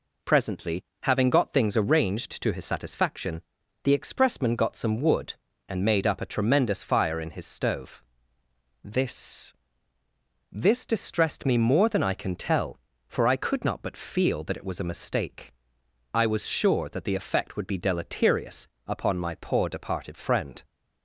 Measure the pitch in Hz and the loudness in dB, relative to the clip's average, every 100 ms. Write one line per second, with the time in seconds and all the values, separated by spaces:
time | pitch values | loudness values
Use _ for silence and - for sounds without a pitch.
0 | _ _ - 147 123 95 85 85 _ _ | _ _ 2 2 2 -4 -4 -4 _ _
1 | - 127 127 156 - 143 110 110 104 156 | 0 2 4 4 2 0 2 2 2 2
2 | 101 104 - - 117 87 - 87 87 - | 2 -2 -4 -4 -2 -2 -4 -4 -4 -2
3 | 175 - 95 82 _ _ _ _ - 139 | -4 -2 -6 -6 _ _ _ _ 2 2
4 | - - 262 - 123 117 113 - 117 110 | 0 2 2 2 0 2 0 0 0 2
5 | 151 92 - - _ _ _ 92 101 104 | 2 2 -2 -16 _ _ _ -2 2 4
6 | 104 98 98 - 104 143 117 98 - 120 | 2 0 -4 -2 2 2 2 0 0 2
7 | 87 82 80 90 - - 123 78 65 - | 2 0 -4 -6 -6 -2 -2 -2 -6 -20
8 | _ _ _ _ _ _ _ _ 101 117 | _ _ _ _ _ _ _ _ -4 -2
9 | 131 - - - - _ _ _ _ _ | -2 -4 -4 -6 -8 _ _ _ _ _
10 | _ _ _ _ _ 101 151 240 - 220 | _ _ _ _ _ 0 2 2 0 -2
11 | - - 160 - 135 120 113 147 220 190 | -2 0 0 2 2 2 4 4 2 2
12 | 104 95 95 90 - 156 73 - _ _ | 0 -2 -4 -4 0 0 0 -8 _ _
13 | _ - 120 131 - 269 135 - 95 - | _ 0 2 2 -2 0 -2 -2 -8 -10
14 | - - 175 78 80 92 95 90 87 87 | -6 0 0 0 -4 -4 -4 -2 -2 -2
15 | - 120 85 - - _ _ _ _ _ | -2 -2 -4 -8 -20 _ _ _ _ _
16 | _ 117 117 107 - - 202 113 76 95 | _ 0 2 2 0 2 2 2 -2 -4
17 | 92 95 - 147 - - 98 95 95 87 | -2 -2 0 -2 -2 -8 -4 -2 0 0
18 | - - 214 107 60 - - _ - 104 | -4 2 2 2 -2 -4 -4 _ -8 -2
19 | 107 90 87 82 - 123 87 80 - 82 | 0 0 -4 -6 -2 0 0 -4 -4 -4
20 | - 80 - 117 71 - - _ _ _ | -6 -10 0 0 0 -12 -20 _ _ _